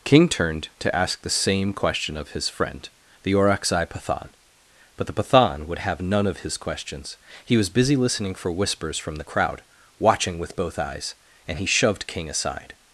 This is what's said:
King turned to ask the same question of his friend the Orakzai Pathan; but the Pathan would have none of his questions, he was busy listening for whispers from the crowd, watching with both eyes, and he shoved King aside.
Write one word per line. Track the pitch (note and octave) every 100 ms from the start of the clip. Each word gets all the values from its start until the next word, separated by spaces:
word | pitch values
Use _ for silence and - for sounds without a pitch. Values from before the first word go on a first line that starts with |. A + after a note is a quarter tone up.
King | - C#3+ E3+
turned | - E2+ D#2 - _
to | -
ask | F2 F#2 -
the | -
same | - - G2 G2
question | G2 F2 D#2 - D2+
of | D2
his | D#2 -
friend | - F2 C2+ - _ _ _
the | F#2+
Orakzai | G2 G2+ G2 - F2+
Pathan; | E2 - - - - _ _ _ _ _ - -
but |
the | -
Pathan | D#2 - C3 A2 D2 D2+
would | E2+
have | G2 E2
none | F#2 G2+
of | G2 E2
his | D#2+ -
questions, | - D2+ - C#2+ C#2 - - -
he | -
was | A#2 F#2
busy | B2 B2+
listening | C#3 B2 - G2
for | F#2 F#2
whispers | F2 G2+ - D#2+ D2+
from | - D2+
the | -
crowd, | G#2 E2+ C2+ _ _ - _
watching | G#2+ G2 - E2+
with | E2 -
both | E2+ -
eyes, | C#2+ C2+ - - _ _ -
and | D#2+
he | F#2
shoved | - B2 F#2+ -
King | F2+ D#2
aside. | - D2 C#2 - - _